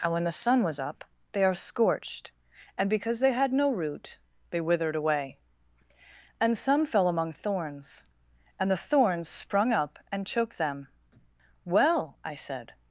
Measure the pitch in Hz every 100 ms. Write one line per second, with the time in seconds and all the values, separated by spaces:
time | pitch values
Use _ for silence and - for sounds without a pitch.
0 | 170 170 175 180 240 254 185 151 135 -
1 | - _ _ 202 190 180 - - 214 151
2 | - - - _ _ - - - 196 214
3 | 226 233 262 240 269 262 285 220 156 147
4 | - - _ _ _ 170 160 170 160 156
5 | 156 147 139 - _ _ _ _ _ _
6 | - - - _ 233 226 - 294 302 214
7 | 180 170 165 156 208 196 156 180 143 -
8 | - _ _ _ _ - 190 185 - 294
9 | 220 170 165 - - 202 240 202 147 -
10 | _ 196 196 233 233 - 156 143 139 _
11 | _ - _ _ _ _ 175 185 294 339
12 | 156 - 160 147 - 131 117 - _